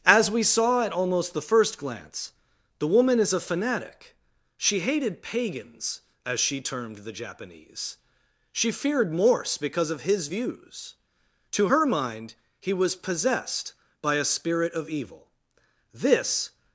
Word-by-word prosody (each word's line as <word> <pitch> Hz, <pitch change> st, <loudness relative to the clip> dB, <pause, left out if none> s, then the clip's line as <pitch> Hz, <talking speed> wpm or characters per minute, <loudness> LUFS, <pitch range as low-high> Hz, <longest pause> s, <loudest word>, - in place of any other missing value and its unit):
"As 220 Hz, -1 st, +8 dB
we 230 Hz, 0 st, +1 dB
saw 235 Hz, +3 st, +5 dB
at 210 Hz, -, -3 dB
almost 180 Hz, -1 st, 0 dB
the 150 Hz, -, -4 dB
first 220 Hz, +5 st, +4 dB
glance, 125 Hz, -8 st, -8 dB, 0.5 s
the 150 Hz, -, -1 dB
woman 245 Hz, +7 st, +5 dB
is 205 Hz, -3 st, +4 dB
a 185 Hz, -, +1 dB
fanatic; 245 Hz, -, -4 dB, 0.4 s
she 205 Hz, -2 st, +3 dB
hated 255 Hz, -, -2 dB
'pagans,' 195 Hz, -, -5 dB, 0.2 s
as -, -, -2 dB
she 135 Hz, -1 st, +1 dB
termed 120 Hz, -4 st, -6 dB
the 110 Hz, +2 st, -11 dB
Japanese; 85 Hz, -, -10 dB, 0.5 s
she 230 Hz, 0 st, +1 dB
feared 255 Hz, -, 0 dB
Morse 180 Hz, +9 st, +3 dB
because 155 Hz, +3 st, -2 dB
of 160 Hz, -, -6 dB
his 195 Hz, -5 st, +1 dB
views; 200 Hz, +10 st, -7 dB, 0.6 s
to 205 Hz, -3 st, +2 dB
her 315 Hz, -, +5 dB
mind 115 Hz, -, -3 dB, 0.3 s
he 195 Hz, -, -2 dB
was 185 Hz, -1 st, +1 dB
possessed 185 Hz, +6 st, -1 dB, 0.3 s
by 150 Hz, -1 st, +1 dB
a 145 Hz, -, +1 dB
spirit 170 Hz, 0 st, +1 dB
of 160 Hz, -1 st, -5 dB
evil. 145 Hz, -7 st, -8 dB, 0.6 s
This -, -, +2 dB
180 Hz, 145 wpm, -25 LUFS, 145-225 Hz, 0.6 s, As